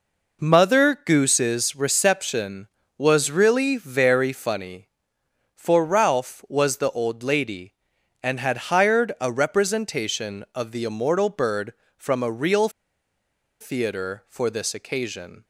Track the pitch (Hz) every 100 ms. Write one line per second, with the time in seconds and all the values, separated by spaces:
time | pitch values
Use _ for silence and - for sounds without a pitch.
0 | _ _ _ _ 151 165 190 262 285 269
1 | - 151 135 - 120 120 - 139 135 -
2 | 196 190 - 120 98 98 104 _ _ _
3 | 147 156 139 156 214 247 269 262 147 127
4 | 127 127 131 131 123 101 92 92 _ _
5 | _ _ _ _ _ _ - 170 160 202
6 | 208 127 127 - - 135 143 127 139 120
7 | 117 117 123 147 117 95 92 _ _ _
8 | _ _ 127 127 131 123 - 180 202 226
9 | 233 - 127 120 147 202 196 220 220 143
10 | 110 - 107 101 - 131 113 117 113 107
11 | 131 180 202 180 120 104 101 _ _ _
12 | - 127 120 113 156 202 214 - _ _
13 | _ _ _ _ _ _ - 131 113 98
14 | 92 98 _ - 117 107 - 107 - 135
15 | 117 98 90 92